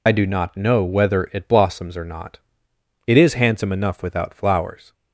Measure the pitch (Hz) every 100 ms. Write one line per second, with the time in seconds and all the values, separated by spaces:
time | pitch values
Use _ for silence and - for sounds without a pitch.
0 | 113 104 98 95 87 98 107 120 90 98
1 | 101 98 90 101 - 113 95 - 87 87
2 | 85 82 82 - _ _ _ _ _ _
3 | - 123 165 120 120 110 101 95 101 90
4 | 90 87 - - 101 92 87 - - _
5 | _